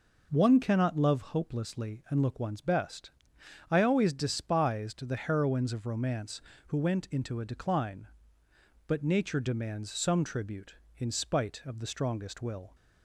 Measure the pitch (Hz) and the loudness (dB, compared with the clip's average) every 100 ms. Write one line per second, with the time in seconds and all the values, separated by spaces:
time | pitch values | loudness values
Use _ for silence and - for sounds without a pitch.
0 | _ _ _ 147 220 262 - 196 180 156 | _ _ _ 4 8 6 6 4 4 4
1 | 147 139 - 160 170 117 113 - 110 110 | 4 2 0 -4 -2 -6 -6 -6 -8 -10
2 | - 143 135 - 117 104 - 175 98 - | -2 2 2 0 -6 -4 0 0 -2 -12
3 | - _ _ _ - - - 165 226 269 | -18 _ _ _ -20 -20 2 4 6 4
4 | 202 135 143 - - 165 147 110 107 - | 2 2 -4 -4 0 2 2 0 -6 -8
5 | 127 127 - 156 143 131 123 113 113 113 | -6 -6 0 2 2 2 0 -2 -4 -2
6 | 127 117 104 - - - - 147 160 190 | -2 -4 -8 -14 -18 -20 -6 -2 0 0
7 | - 139 123 117 113 123 - 175 110 98 | -2 -4 -4 -6 -6 -6 0 0 0 -8
8 | 104 - _ _ _ _ _ _ - 156 | -16 -20 _ _ _ _ _ _ -4 -2
9 | 147 190 196 147 123 117 113 107 104 - | 2 0 0 -2 -2 -2 -4 -6 -8 -4
10 | - 175 156 131 101 98 98 - - - | 2 2 0 -4 -6 -10 -12 -20 -20 -6
11 | 117 - - 151 110 - 139 113 113 - | -4 -4 0 0 -2 -8 -12 -10 -10 -4
12 | 131 113 98 - 120 101 90 _ _ _ | -4 -4 -8 -8 -8 -8 -12 _ _ _